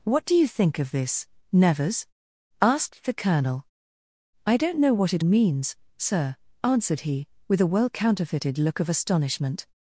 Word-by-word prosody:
"What 270 +8 0
do 355 - 0
you 335 -3 +6
think 195 - 0
of 135 -3 -4
this, 130 -2 -2 0.2
Nevers?" 180 - +3 0.5
asked 280 +5 +2
the 255 - -1
colonel. 140 - -1 0.8
"I 230 +3 +5
don't 320 +3 -1
know 280 -2 +5
what 195 -5 +1
it 165 -2 0
means, 175 -8 +2 0.2
sir," 145 -9 -1 0.3
answered 220 - +1
he, 145 -1 -4 0.2
with 195 -1 +2
a - - +5
well 210 +8 +1
counterfeited 170 - -1
look 155 +2 -1
of 175 -1 -2
astonishment. 150 -3 -1
180 Hz, 160 wpm, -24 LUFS, 145-225 Hz, 0.8 s, you